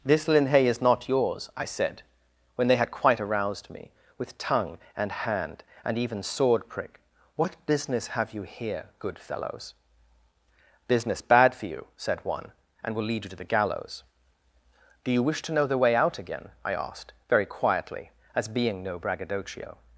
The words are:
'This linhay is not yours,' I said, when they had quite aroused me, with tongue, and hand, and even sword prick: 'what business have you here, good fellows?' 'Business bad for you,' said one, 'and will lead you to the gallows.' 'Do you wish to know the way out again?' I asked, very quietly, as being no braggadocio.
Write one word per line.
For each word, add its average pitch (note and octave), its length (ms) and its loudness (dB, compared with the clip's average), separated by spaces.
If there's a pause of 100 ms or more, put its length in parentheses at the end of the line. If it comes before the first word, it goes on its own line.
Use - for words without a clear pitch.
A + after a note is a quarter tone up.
'This D3+ 220 4
linhay C#3+ 400 6
is A#2+ 160 2
not B2 280 4
yours,' B2 460 0
I C3 100 -6
said, - 360 -4 (540)
when B2 120 2
they B2 80 6
had A#2+ 140 0
quite A#2+ 320 2
aroused G2+ 480 -4
me, - 220 -16 (260)
with - 220 -10
tongue, F#2+ 400 -2 (180)
and G2+ 140 -2
hand, F2+ 520 -4 (220)
and A2+ 100 -2
even A2+ 280 -4
sword A#2+ 440 2
prick: - 320 -10 (360)
'what - 320 -4
business C#3+ 400 0
have - 260 -4
you G#2+ 80 -6
here, F#2 560 -8
good - 220 -8
fellows?' - 560 -10 (1120)
'Business A2+ 340 0
bad B2 320 8
for - 140 -10
you,' D#2 200 -10 (100)
said - 280 -4
one, F2 260 -6 (320)
'and A2 120 -6
will G#2+ 100 -4
lead G#2+ 200 -4
you F#2+ 40 -12
to F#2+ 60 -10
the F2+ 160 -8
gallows.' G2 520 -2 (1000)
'Do B2+ 80 -2
you B2 100 4
wish D3+ 220 -2
to - 120 -8
know D3 140 2
the C3 100 0
way A#2+ 200 4
out D#3 200 2
again?' E2 340 -10 (120)
I G2 120 -4
asked, - 360 -8 (160)
very G#2+ 180 4
quietly, - 680 -2 (260)
as A2 100 -2
being A2 340 -2
no F#2 180 -6
braggadocio. F#2+ 800 -6 (200)